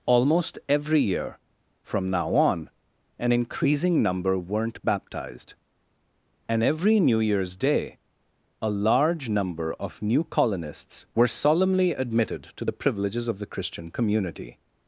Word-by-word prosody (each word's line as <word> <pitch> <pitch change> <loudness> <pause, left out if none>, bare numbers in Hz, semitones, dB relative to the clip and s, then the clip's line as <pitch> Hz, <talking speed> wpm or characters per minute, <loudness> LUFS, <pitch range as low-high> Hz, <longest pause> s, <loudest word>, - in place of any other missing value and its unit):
Almost 140 +8 +3
every 150 +1 +2
year, 95 -7 -2 0.5
from 95 -1 -3
now 90 -2 -1
on, 80 - +2 0.5
an 120 0 +1
increasing 145 +7 +2
number 95 +1 0
weren't 105 +6 -4
baptized. 100 -3 -4 1.0
And 115 0 +1
every 190 - +3
New 120 - +4
Year's 100 -4 0
Day, - - 0 0.6
a 110 - -1
large 125 +8 +1
number 90 -6 -2
of - - -9
new 115 +9 +2
colonists 90 - -1
were 120 +1 +5
solemnly 180 +7 +4
admitted 115 -6 -2
to - - -7
the - - -1
privileges 105 +4 -1
of 105 -4 -3
the 105 - -7
Christian 85 -4 -6
community. 105 -5 -2
115 Hz, 130 wpm, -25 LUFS, 95-145 Hz, 1.0 s, were